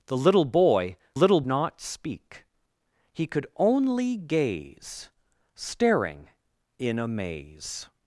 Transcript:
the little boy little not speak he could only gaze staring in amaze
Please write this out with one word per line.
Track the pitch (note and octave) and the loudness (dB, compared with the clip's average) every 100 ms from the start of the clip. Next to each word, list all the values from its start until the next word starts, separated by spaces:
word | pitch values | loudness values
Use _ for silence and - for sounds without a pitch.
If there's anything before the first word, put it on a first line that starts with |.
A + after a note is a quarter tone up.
| - | -4
the | C3 | 2
little | D3 G3 | 4 4
boy | C#3+ E3+ F3+ G2+ F2+ F#2 _ | 2 4 4 4 0 -8 _
little | C3+ F#3+ F3+ B2+ | 2 4 4 2
not | C3+ D#3+ _ | -2 -2 _
speak | - - E3 G2 _ - _ _ _ _ _ _ _ | -14 -12 -12 -12 _ -20 _ _ _ _ _ _ _
he | - D#3+ | -6 -4
could | D3+ C#3 - | -4 -6 0
only | G3 C4+ C4+ B3 B3 A#3 | 2 4 2 0 -2 -4
gaze | D3+ D#3+ C3+ F2 C#2 - - - - _ _ _ _ | -2 0 0 -4 -10 -18 -18 -18 -20 _ _ _ _
staring | - - - A#3 F#3+ F2+ D2 C#2+ _ _ _ _ _ | -16 -14 0 2 2 -2 -8 -20 _ _ _ _ _
in | B2 A2+ | -4 -2
amaze | A#2 A2 F#2 D#2 D2 D2+ - - - _ | -4 -6 -6 -8 -14 -16 -14 -14 -16 _